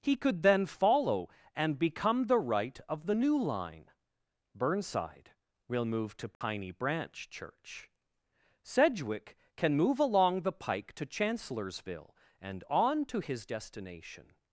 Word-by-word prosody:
He 280 -1 +2
could 265 -12 0
then 195 0 +7
follow 195 - +2 0.3
and 155 -1 0
become 210 - +1
the 245 0 +5
right 115 - -2
of 155 +1 -5
the 210 - +1
new 280 +6 +3
line. 90 - -5 0.6
Burnside 130 - -3 0.4
will 120 -1 -1
move 110 -1 -3
to 115 - -9
Piney 100 -1 -6
Branch 135 - -4
Church. - - -14 0.7
Sedgwick 205 - +1 0.2
can 160 -4 +2
move 250 - +3
along 190 - +4
the 190 -1 -1
pike - - -5
to 150 - -7
Chancellorsville 145 - -5 0.2
and 95 -1 -10
on 290 +4 +3
to 245 -5 -4
his 130 - -6
destination. 95 -6 -11
155 Hz, 130 wpm, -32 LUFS, -, 0.7 s, then